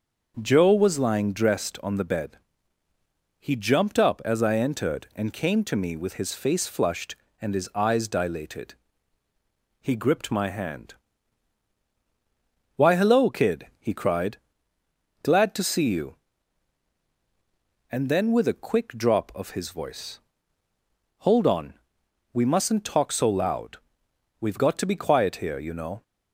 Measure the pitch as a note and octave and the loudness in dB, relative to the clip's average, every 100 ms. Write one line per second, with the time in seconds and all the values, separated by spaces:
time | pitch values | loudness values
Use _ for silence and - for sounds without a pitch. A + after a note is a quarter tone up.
0 | _ _ _ - A2 C#3 F3+ G#3 G3+ D3+ | _ _ _ -12 4 6 6 6 4 2
1 | B2 G#2+ G#2 G2 A2 G2 - - G2+ G2 | 0 2 0 2 2 2 -4 -8 -4 -4
2 | F2 F2 C#2+ - _ _ _ _ _ _ | -2 -4 -4 -14 _ _ _ _ _ _
3 | _ _ _ _ - B2+ G2+ C#3 G3+ - | _ _ _ _ -4 -4 2 2 4 4
4 | F#3 - - A2+ A2 A2 C3 D3+ F2 C#2+ | 2 2 -2 0 2 2 0 -2 -4 -4
5 | - - A2 - D#3+ A3 G#3 A2 F2+ D#2+ | -8 -6 -6 -2 0 0 0 -2 -2 -4
6 | F2+ - G2 - C3 F3 - - F#2 E2 | -8 -6 -8 -4 -2 -2 -4 0 0 -2
7 | - - _ _ A2 G2 F2+ G2+ G#2+ A#2 | -10 -16 _ _ -4 -4 -4 -2 0 0
8 | A2 F#2 F2 E2 D2+ - - - _ _ | -2 -2 -2 -6 -10 -14 -14 -20 _ _
9 | _ _ _ _ _ _ _ _ - A#2 | _ _ _ _ _ _ _ _ -6 -2
10 | A#2 D#3+ - G#2+ G2+ G2+ F2+ C#2 - - | 0 0 -2 -2 -2 -6 -8 -10 -16 -20
11 | _ _ _ _ _ _ _ _ _ _ | _ _ _ _ _ _ _ _ _ _
12 | _ _ _ _ _ _ _ - D#3 F3+ | _ _ _ _ _ _ _ 4 4 6
13 | G3+ B3 A#3 - A2 D#2 - _ - G2 | 4 6 4 2 0 0 -10 _ -6 -2
14 | G2 E2+ F2+ - _ _ _ _ _ _ | 0 0 -4 -8 _ _ _ _ _ _
15 | _ _ - F3+ G#3+ - F#3 - C#3 F2 | _ _ 2 2 2 -2 -4 0 0 -2
16 | C#2 - _ _ _ _ _ _ _ _ | -6 -14 _ _ _ _ _ _ _ _
17 | _ _ _ _ _ _ _ _ _ B2+ | _ _ _ _ _ _ _ _ _ -6
18 | C3+ D#3+ A3 A#3 D#3 F#2 - A#3 - A2+ | 0 0 2 2 2 -2 -2 -2 -2 -2
19 | A#2 G#2 - - F#2+ G2 F2 E2 C2+ - | 2 2 0 -12 -8 -8 -8 -10 -10 -10
20 | - - _ _ _ _ _ _ _ _ | -16 -18 _ _ _ _ _ _ _ _
21 | _ _ F3 A#3 D3+ F2 D2 - _ _ | _ _ 2 4 4 0 -4 -18 _ _
22 | _ _ _ A#2+ A#2+ F3 - G#3+ - D#3 | _ _ _ -2 2 0 0 -4 0 -2
23 | C#3 - A#2+ F#2+ F#2 C2+ A1+ - _ _ | -2 0 0 0 -2 -4 -8 -20 _ _
24 | _ _ _ _ A2 F#2+ C3+ - F#3 G3 | _ _ _ _ -6 0 0 0 -4 -4
25 | - C#3+ F#2+ - E2+ C#2 D#2 E2 D#2+ G#2 | 2 2 2 -2 -8 -8 -8 -8 -8 -10
26 | _ _ _ | _ _ _